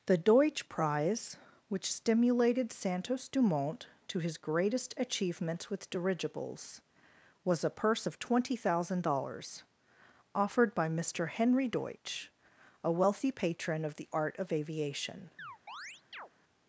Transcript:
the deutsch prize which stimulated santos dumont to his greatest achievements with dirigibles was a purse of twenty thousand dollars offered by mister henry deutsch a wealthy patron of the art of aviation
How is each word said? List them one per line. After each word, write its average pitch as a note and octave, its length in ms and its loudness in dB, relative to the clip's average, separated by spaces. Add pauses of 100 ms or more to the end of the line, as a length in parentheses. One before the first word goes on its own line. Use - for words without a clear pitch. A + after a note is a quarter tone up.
the F#3 100 6
deutsch B3+ 500 6
prize D#3 680 -2 (320)
which - 240 -4
stimulated A#3+ 800 2
santos F#3 560 -4
dumont E3 560 2 (220)
to - 100 -6
his E3 200 -2
greatest F#3+ 600 0
achievements E3+ 720 -2
with - 220 -8
dirigibles D#3+ 880 -4 (640)
was F3 180 2
a D#3+ 60 2
purse - 380 0
of D#3+ 120 -4
twenty B3 380 0
thousand F3+ 460 0
dollars C#3 600 -4 (720)
offered G3+ 400 2
by D#3+ 140 2
mister E3 380 -2
henry B3 420 2
deutsch - 640 -6 (500)
a E3 80 0
wealthy F#3+ 400 2
patron E3 540 -2
of D3+ 120 -4
the - 140 -12
art D#3 280 -2
of F3 160 -2
aviation D3+ 720 -4 (1400)